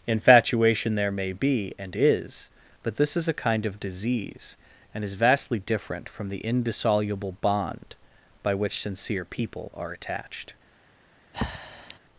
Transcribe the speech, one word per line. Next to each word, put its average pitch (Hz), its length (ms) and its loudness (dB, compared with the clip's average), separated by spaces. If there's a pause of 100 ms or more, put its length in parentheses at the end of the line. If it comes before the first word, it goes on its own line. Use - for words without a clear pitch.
Infatuation 113 880 6
there 101 160 0
may 98 200 -4
be, 110 460 0
and 92 200 -10
is, 123 520 0 (340)
but 110 120 -4
this 147 200 0
is 165 120 0
a 156 60 -2
kind 110 320 0
of 101 140 -4
disease, 101 760 -4 (380)
and 107 100 -4
is 98 100 -6
vastly 117 460 4
different - 480 -4
from 101 220 -8
the 98 140 -6
indissoluble 104 1000 0
bond 101 540 -2 (460)
by 101 120 0
which 101 260 -2
sincere 98 460 -4
people - 500 -6
are 85 160 -8
attached. - 640 -10 (1700)